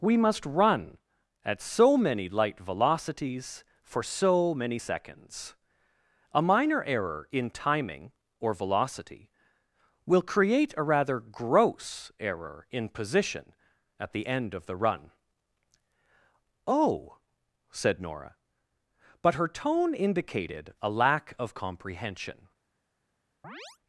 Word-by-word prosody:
We 220 +6 +4
must 220 -1 +3
run 195 +10 +3 0.5
at - - -3
so 245 +5 +6
many 105 - +1
light 105 +2 0
velocities 130 - -2 0.2
for - - -4
so 180 -3 +2
many 120 -2 -3
seconds. - - -9 0.8
A 150 - +3
minor 220 - +4
error - - -3
in 125 -3 -1
timing 145 +3 -2 0.3
or 110 -1 -1
velocity 95 0 -3 0.8
will 180 +1 +6
create 210 - +3
a 155 - +1
rather 145 -4 +2
gross 115 +1 +1
error 80 -4 -7
in 120 -3 -4
position 145 - -2 0.5
at - - -9
the 105 +2 -5
end 125 -6 -2
of 90 -4 -10
the 95 - -6
run." - - -1 1.6
"Oh," - - +1 0.5
said - - 0
Nora, 75 -8 -12 0.9
but 170 0 +5
her 170 -1 +1
tone 320 - 0
indicated 195 - -3
a 105 - -1
lack 130 +7 +3
of 120 -4 -6
comprehension. 95 +1 -9
135 Hz, 110 wpm, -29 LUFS, -, 1.6 s, so